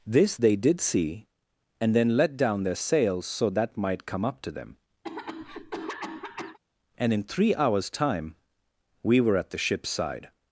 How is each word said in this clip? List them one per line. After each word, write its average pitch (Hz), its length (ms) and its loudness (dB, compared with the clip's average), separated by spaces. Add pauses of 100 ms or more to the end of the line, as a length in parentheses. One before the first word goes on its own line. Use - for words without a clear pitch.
This 143 320 4
they 107 220 4
did 139 240 2
see, 85 460 -2 (540)
and 110 140 2
then 117 220 4
let 143 200 2
down 107 260 0
their 90 120 0
sails 101 520 0
so 110 240 -2
that 107 260 -2
might 95 300 -4
come 98 180 -4
up 131 180 -6
to 92 80 -8
them, 58 260 -14 (2250)
and 117 160 2
in 104 100 -2
three 208 320 0
hours 107 340 0
time 85 460 -4 (680)
we 120 180 6
were 110 180 4
at 85 120 -2
the 90 80 -8
ship's - 320 -4
side. 71 400 -6 (220)